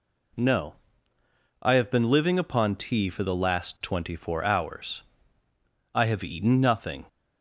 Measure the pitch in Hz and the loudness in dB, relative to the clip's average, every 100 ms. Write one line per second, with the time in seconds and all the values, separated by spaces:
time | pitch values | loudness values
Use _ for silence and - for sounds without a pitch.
0 | _ _ _ - 123 117 76 - _ _ | _ _ _ -2 2 2 -2 -14 _ _
1 | _ _ _ _ _ _ - 131 120 123 | _ _ _ _ _ _ 2 2 4 2
2 | 117 147 160 180 - 123 107 98 - 113 | 4 4 4 0 0 0 0 0 -2 0
3 | 98 - 98 90 92 90 - - - 90 | -2 -2 -2 0 0 0 -4 -10 -4 -4
4 | 82 85 - 82 98 98 76 - - - | -4 -8 -4 -2 0 0 -2 -10 -12 -12
5 | _ _ _ _ _ _ _ _ _ 120 | _ _ _ _ _ _ _ _ _ 0
6 | 113 107 95 82 104 131 131 110 - 67 | 0 0 -4 -2 2 4 4 0 -4 -10
7 | - _ _ _ | -14 _ _ _